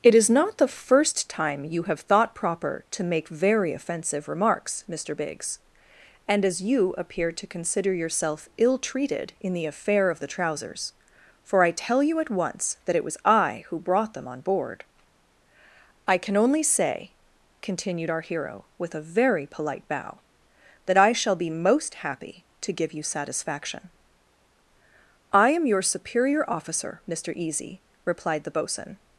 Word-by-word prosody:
"It 235 Hz, -2 st, +10 dB
is 230 Hz, -1 st, +8 dB
not 320 Hz, -, +4 dB
the 285 Hz, -, +5 dB
first 280 Hz, +3 st, +3 dB
time 145 Hz, -3 st, -3 dB
you 170 Hz, +3 st, -4 dB
have 160 Hz, -4 st, -3 dB
thought 210 Hz, +3 st, +4 dB
proper 170 Hz, -2 st, -4 dB
to 200 Hz, -, -4 dB
make 165 Hz, -3 st, -1 dB
very 190 Hz, +2 st, +2 dB
offensive 160 Hz, -2 st, -5 dB
remarks, 220 Hz, +5 st, 0 dB
Mister -, -, -6 dB
Biggs; -, -, -6 dB, 0.7 s
and 205 Hz, -1 st, +3 dB
as 190 Hz, -2 st, +1 dB
you 200 Hz, -1 st, +1 dB
appear 175 Hz, -1 st, -3 dB
to 200 Hz, +4 st, -9 dB
consider 190 Hz, +2 st, -1 dB
yourself 165 Hz, -3 st, -2 dB
ill 250 Hz, +3 st, +4 dB
treated 275 Hz, +2 st, -3 dB
in 190 Hz, -3 st, -4 dB
the 170 Hz, -3 st, -3 dB
affair 195 Hz, +5 st, +2 dB
of 170 Hz, -, -2 dB
the -, -, -8 dB
trousers, 160 Hz, +1 st, -4 dB, 0.5 s
for 195 Hz, -2 st, +3 dB
I 175 Hz, -, +7 dB
tell 235 Hz, +9 st, +1 dB
you 320 Hz, +3 st, +2 dB
at 315 Hz, -6 st, -2 dB
once 175 Hz, -6 st, -1 dB
that -, -, 0 dB
it -, -, +2 dB
was -, -, -5 dB
I -, -, +4 dB
who 165 Hz, -, -6 dB
brought 195 Hz, +6 st, 0 dB
them 125 Hz, -, -11 dB
on 125 Hz, 0 st, -12 dB
board, 190 Hz, +6 st, -3 dB, 1.2 s
I 190 Hz, -2 st, +6 dB
can 200 Hz, +3 st, -4 dB
only 260 Hz, +9 st, +4 dB
say," 315 Hz, +1 st, +2 dB, 0.5 s
continued 175 Hz, -4 st, -4 dB
our 165 Hz, 0 st, -1 dB
hero, 165 Hz, 0 st, -7 dB
with 170 Hz, -2 st, -7 dB
a 155 Hz, -, -6 dB
very 170 Hz, -, +2 dB
polite 150 Hz, -1 st, -7 dB
bow, -, -, -6 dB, 0.6 s
"that 185 Hz, -, +2 dB
I 200 Hz, +3 st, +9 dB
shall 215 Hz, -4 st, +2 dB
be 175 Hz, -1 st, -4 dB
most 185 Hz, -, +2 dB
happy -, -, -9 dB, 0.2 s
to 200 Hz, -, -3 dB
give 165 Hz, -3 st, -4 dB
you 150 Hz, 0 st, -9 dB
satisfaction." 145 Hz, +4 st, -5 dB, 1.4 s
"I 205 Hz, +5 st, +9 dB
am 325 Hz, 0 st, +2 dB
your 200 Hz, -6 st, +3 dB
superior 260 Hz, +9 st, +1 dB
officer, 160 Hz, +1 st, -4 dB
Mister 165 Hz, -1 st, -5 dB
Easy," 170 Hz, +3 st, -5 dB, 0.2 s
replied 165 Hz, -3 st, -2 dB
the -, -, -7 dB
boatswain. 195 Hz, +5 st, -4 dB
185 Hz, 160 wpm, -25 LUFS, 165-220 Hz, 1.4 s, It